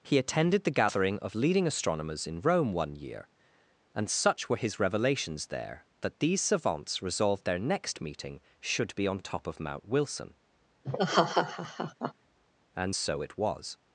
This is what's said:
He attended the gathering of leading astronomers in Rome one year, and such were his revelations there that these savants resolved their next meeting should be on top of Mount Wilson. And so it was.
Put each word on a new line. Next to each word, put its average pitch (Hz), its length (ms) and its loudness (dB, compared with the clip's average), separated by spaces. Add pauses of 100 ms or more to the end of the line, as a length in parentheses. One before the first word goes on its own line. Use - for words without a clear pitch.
He - 140 4
attended 170 460 4
the 147 140 2
gathering 98 420 4
of - 160 -6
leading 175 320 2
astronomers 78 600 -2
in 82 140 -6
Rome 151 320 2
one 78 240 0
year, 62 320 -12 (680)
and 107 160 -2
such - 380 2
were 120 80 2
his 110 240 -2
revelations 104 680 0
there 58 380 -8 (140)
that - 200 -6
these 175 200 2
savants 92 640 0
resolved 101 420 0
their 90 140 0
next 139 420 -4
meeting 71 400 -8 (200)
should - 360 -2
be 101 100 2
on 95 140 0
top - 260 -6
of 82 140 -6
Mount 73 260 -6
Wilson. 135 480 -2 (2500)
And 92 220 -2
so 73 300 -2
it - 140 -8
was. 95 400 -2 (180)